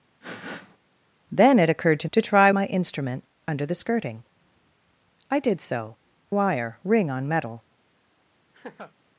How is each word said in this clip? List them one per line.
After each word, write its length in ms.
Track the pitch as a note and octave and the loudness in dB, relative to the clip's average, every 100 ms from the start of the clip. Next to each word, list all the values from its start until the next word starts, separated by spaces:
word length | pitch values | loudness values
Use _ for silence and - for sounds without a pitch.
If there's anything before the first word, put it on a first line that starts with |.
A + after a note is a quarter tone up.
| _ _ - - - - - _ _ _ _ _ _ | _ _ -16 -14 -14 -16 -18 _ _ _ _ _ _
Then 300 | B2+ A#3+ B3+ | 4 6 6
it 100 | D#3+ | 4
occurred 300 | D#3 E3+ D3+ | 2 2 0
to 80 | D#3+ | 0
to 100 | A3 | 0
try 300 | - G3+ G3 | 2 6 6
my 120 | G3 G3 | 4 0
instrument 560 | F#3 F3 - C3+ B2+ _ _ - | -2 -2 -4 -6 -8 _ _ -8
under 180 | D3 | -6
the 100 | D3 | -4
skirting. 480 | F3 - A#3 C#3 A2+ - _ _ _ _ _ _ _ _ _ _ | -4 -2 -4 -4 -12 -18 _ _ _ _ _ _ _ _ _ _
I 100 | C#4+ | -2
did 220 | C4 F3+ | 0 -2
so, 340 | - B2 A2 - _ _ _ | -2 -6 -8 -16 _ _ _
wire 500 | G3+ G3 C#3 A#2 A2+ | -2 0 -2 -4 -8
ring 260 | F3+ A3+ E3 | 0 0 0
on 160 | C3 C#3 | -4 -2
metal. 360 | D#3+ B2 A2+ _ _ _ _ _ _ _ _ _ _ B3+ _ F#3 _ _ | -2 -4 -14 _ _ _ _ _ _ _ _ _ _ -20 _ -20 _ _